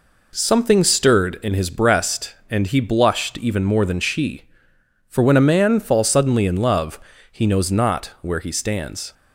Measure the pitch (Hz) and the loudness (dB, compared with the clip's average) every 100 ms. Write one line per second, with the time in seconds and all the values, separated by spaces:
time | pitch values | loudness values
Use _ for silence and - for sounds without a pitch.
0 | _ _ _ - - 226 233 202 170 - | _ _ _ -8 0 0 2 2 4 2
1 | 135 110 92 - 107 95 87 85 117 98 | 4 2 0 -6 -4 -2 -4 0 2 2
2 | - - - - _ 107 95 135 113 113 | 0 -8 -12 -18 _ -4 0 -2 0 2
3 | 117 - - - 117 101 95 107 95 90 | 2 2 -8 -6 -4 -2 0 0 0 -2
4 | - - 135 64 _ _ _ _ _ _ | -4 -4 -6 -8 _ _ _ _ _ _
5 | _ - 123 139 139 175 202 226 - 113 | _ 0 4 4 4 4 2 0 0 0
6 | 110 139 135 120 95 90 120 95 80 - | 2 0 2 0 0 0 0 0 -2 -10
7 | - - _ - 110 95 92 98 117 90 | -20 -20 _ -2 0 2 0 0 0 -2
8 | - - 85 82 82 - 107 104 71 50 | -8 -12 -6 -6 -6 -8 -6 -6 -8 -12
9 | - _ _ | -14 _ _